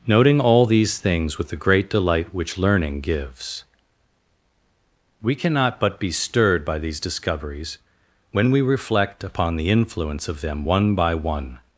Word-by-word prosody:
Noting 130 +6 +6
all 120 0 +6
these 110 -2 +3
things 85 -7 -1
with - - -6
the - - -7
great 95 0 +2
delight 85 -4 0
which 85 +1 -5
learning 90 -7 +1
gives, 70 -4 -6 1.6
we 120 +5 0
cannot 140 -7 0
but 105 -2 -1
be 100 - -3
stirred 80 - +2
by 80 -1 -3
these 80 -1 -6
discoveries 75 +1 -6 0.5
when 125 - +2
we 135 +1 +4
reflect 110 -7 0
upon 90 -3 -3
the 80 +3 -2
influence 105 -9 -1
of 75 -5 -7
them 75 -2 -6
one 100 +6 +2
by 85 -2 +1
one. 75 -6 -6
95 Hz, 155 wpm, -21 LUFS, 80-110 Hz, 1.6 s, Noting